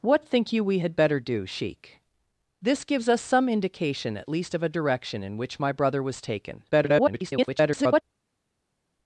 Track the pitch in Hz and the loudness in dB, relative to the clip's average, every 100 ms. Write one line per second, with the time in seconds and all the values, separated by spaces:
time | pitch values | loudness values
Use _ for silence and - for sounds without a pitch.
0 | 220 302 - 247 220 220 202 190 170 165 | 4 2 2 0 2 0 2 2 0 2
1 | 151 147 120 113 92 - 104 - - - | 2 2 0 -4 -4 -6 -6 -8 -20 -20
2 | _ _ _ _ _ _ 196 285 - 277 | _ _ _ _ _ _ -2 -2 -2 -2
3 | 226 233 - 254 254 220 185 - 156 139 | 2 0 2 2 2 0 -2 -2 -4 -2
4 | 123 104 - 160 180 170 165 165 147 127 | -6 -6 -4 -4 -4 -4 -2 -2 0 -2
5 | - 110 98 107 123 - 139 139 139 139 | -4 -8 -8 -6 -8 -4 -4 0 0 0
6 | 135 123 - 107 - 107 _ 151 147 147 | -4 -8 -6 -6 -6 -16 _ 2 4 4
7 | 262 - 185 - 262 269 151 147 269 302 | 4 0 -4 -2 -2 0 0 2 2 2
8 | _ _ _ _ _ _ _ _ _ _ | _ _ _ _ _ _ _ _ _ _